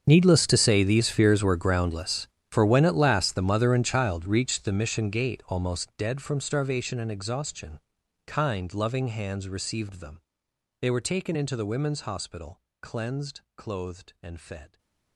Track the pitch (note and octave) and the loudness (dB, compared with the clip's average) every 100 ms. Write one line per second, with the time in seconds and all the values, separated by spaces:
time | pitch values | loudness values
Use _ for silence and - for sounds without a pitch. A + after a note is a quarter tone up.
0 | - E3 F3+ D#3+ - A#2+ - G2+ G2 A2 | 8 8 8 6 6 4 4 4 4 2
1 | A#2 - G#2+ G#2 G2 F2 F#2 F2+ F2 D#2+ | 2 4 4 6 2 0 2 2 0 -4
2 | D#2+ - - _ _ - G#2 B2+ E3 D#3+ | -6 -8 -8 _ _ 2 4 6 4 4
3 | D3 G2+ - - F#2+ G#2+ A#2+ B2 A#2+ C3 | 4 4 0 -2 0 2 4 2 2 0
4 | A#2+ E2+ F2+ A2 B2+ - - G2 F#2+ - | -2 -4 0 0 0 -4 -2 -2 -2 -2
5 | G#2+ G#2+ B2+ - - F#2 F2+ F2 - - | -2 -2 -4 -6 -6 -4 -2 -4 -8 -6
6 | G#2 C3+ - C#3+ - D3 C#3 B2+ - B2 | -4 -4 -4 -6 -2 -2 -2 -4 -4 -6
7 | A2+ G2+ G2 B2+ D3+ - D#2+ D#2 _ _ | -6 -6 -6 -6 -6 -10 -16 -16 _ _
8 | _ _ - - D3+ G2+ F2+ G2+ A2 C3 | _ _ -8 -2 -2 -2 -4 -4 -2 -2
9 | B2+ A2 G2 G2 F#2+ F#2+ - A2+ G#2 F#2 | -4 -4 -6 -6 -6 -8 -6 -6 -8 -10
10 | E2 D#2 _ _ _ _ _ _ B2+ B2 | -16 -18 _ _ _ _ _ _ -2 -2
11 | - F#3 - D#3 C#3+ B2 G#2 A#2+ D3+ D3 | -2 -4 -4 -4 -2 -4 -2 -2 -2 -4
12 | - F#2+ - E2+ D#2 - _ _ - A#2+ | -8 -10 -10 -12 -14 -18 _ _ -12 -8
13 | A2+ C#3 C#3+ - _ - - F#2+ F2+ F2+ | -6 -6 -10 -14 _ -16 -10 -8 -8 -10
14 | - _ F2 E2+ - E2 D2 _ _ _ | -20 _ -16 -16 -14 -18 -18 _ _ _
15 | _ | _